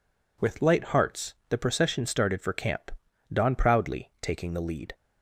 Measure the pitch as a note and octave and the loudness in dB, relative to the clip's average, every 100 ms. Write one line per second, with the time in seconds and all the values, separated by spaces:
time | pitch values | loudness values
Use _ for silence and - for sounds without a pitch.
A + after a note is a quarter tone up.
0 | _ _ _ _ A2+ - D#3 E3 - C#3 | _ _ _ _ -4 2 2 2 2 0
1 | F#2 - - - _ B2+ B2+ - E3 - | 0 -4 -12 -14 _ -2 -2 0 0 0
2 | A#2 - G2+ F#2 - - - - - - | -2 0 0 0 -4 -4 -4 -4 -8 -14
3 | _ _ _ G#2 A#2 B2+ B2 A#2 F#2+ B1+ | _ _ _ 0 2 4 4 4 2 -6
4 | - _ - E2 F2 E2+ E2 D#2+ - - | -8 _ -6 -4 -4 -4 -4 -6 -10 -16
5 | _ _ | _ _